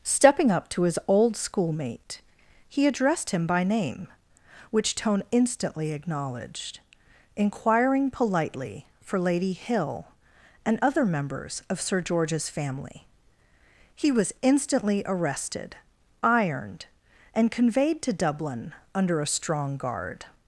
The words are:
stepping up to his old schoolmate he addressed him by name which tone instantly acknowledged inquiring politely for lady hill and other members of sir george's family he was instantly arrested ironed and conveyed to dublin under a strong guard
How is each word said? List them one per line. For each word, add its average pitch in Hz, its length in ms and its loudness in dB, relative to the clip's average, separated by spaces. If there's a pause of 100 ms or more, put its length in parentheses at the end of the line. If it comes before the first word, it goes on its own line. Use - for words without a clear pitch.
stepping 285 460 6
up 170 200 0
to - 140 0
his 170 140 2 (100)
old 214 280 4
schoolmate 160 840 -4 (460)
he 285 200 2
addressed 277 440 0
him 170 140 0
by 175 200 0
name 185 420 -2 (640)
which 214 240 0
tone 202 340 0
instantly 196 640 0
acknowledged 143 880 -8 (560)
inquiring 240 760 2
politely 156 760 -2 (160)
for - 160 -2
lady 180 320 0
hill 170 560 -4 (580)
and 226 140 0
other 269 280 2
members 143 640 -4
of 180 100 -4
sir 185 200 0
george's 165 480 -2
family 143 580 -8 (880)
he 294 160 2
was 226 220 2 (100)
instantly 254 640 2
arrested - 680 -4 (460)
ironed 170 640 0 (500)
and 226 160 4
conveyed 269 520 2
to 247 100 0
dublin 151 640 -2 (200)
under 180 240 2
a 147 80 -2
strong 143 520 -4
guard 98 480 -8 (220)